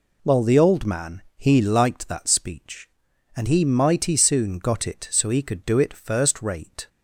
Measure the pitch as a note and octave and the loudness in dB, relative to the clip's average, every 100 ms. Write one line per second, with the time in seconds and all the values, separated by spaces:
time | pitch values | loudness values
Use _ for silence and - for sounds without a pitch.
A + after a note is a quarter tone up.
0 | _ _ - C3 A2+ C3 E3+ F3+ G#2+ E2+ | _ _ 0 2 4 6 6 4 -2 -6
1 | E2 F2 - _ C#3+ C#3 G2+ A2 B2 - | -8 -16 -20 _ 2 4 4 2 0 -2
2 | - E2 - - - D#2+ - - - _ | -12 -10 -2 -2 -4 -14 -16 -20 -20 _
3 | _ _ _ - A2+ E3+ D3+ B2+ C#3+ E3+ | _ _ _ -6 0 2 2 2 2 0
4 | - D3+ - C#3 G#2 F2+ A#2+ A#2 - - | -2 2 2 2 -2 -4 -4 -4 -6 -10
5 | - - G#2 B2+ C#3 F#2 - A#2 C#3+ - | -4 -4 0 -4 -4 -10 -2 0 0 -4
6 | - A2+ C#3 - A2 E2+ - - - _ | -6 -2 -2 -2 -6 -8 -12 -18 -20 _